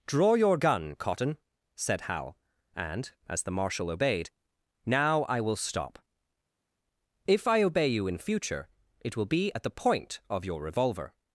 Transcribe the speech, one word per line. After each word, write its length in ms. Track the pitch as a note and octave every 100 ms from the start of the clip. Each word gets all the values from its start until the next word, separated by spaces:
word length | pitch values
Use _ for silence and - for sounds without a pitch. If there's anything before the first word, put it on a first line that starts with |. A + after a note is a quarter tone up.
"Draw 300 | - C#3+ G3+
your 220 | A#3 G#3+
gun, 400 | E3+ D#3+ G#2+ D#2
Cotton," 440 | D2 G#2+ F2+ C3 D3+ _ _ _
said 280 | - - F#2+
Hal; 340 | - E2+ C2 - _ _ _
and, 360 | F2+ E2 F#2 C3 _ -
as 140 | F2
the 80 | -
marshal 400 | F#2 F#2+ - F2
obeyed, 400 | E2+ C#3 F#2+ E2 _ _ _ _ _ -
"Now 360 | C3 D3+ D#3
I 160 | C#3+ B2
will 160 | A2 G#2+
stop. 420 | - F#2 C2+ - _ _ _ _ _ _ _ _ _ _ _ _ -
If 200 | G#3 A#3+
I 160 | A3+
obey 240 | G3 E3 D3
you 200 | A2+ F#2+
in 100 | F2
future, 520 | - G#3+ - C#2+ C#2+ _ _ _
it 140 | A#2+
will 100 | A#2
be 280 | G#2 D#3+ G3
at 100 | A2+
the 80 | A#2
point 500 | - B3 D3+ - - _
of 160 | G2
your 160 | F#2 D#2+
revolver." 520 | D#2 G#2 B2+ F2 C2+ _ _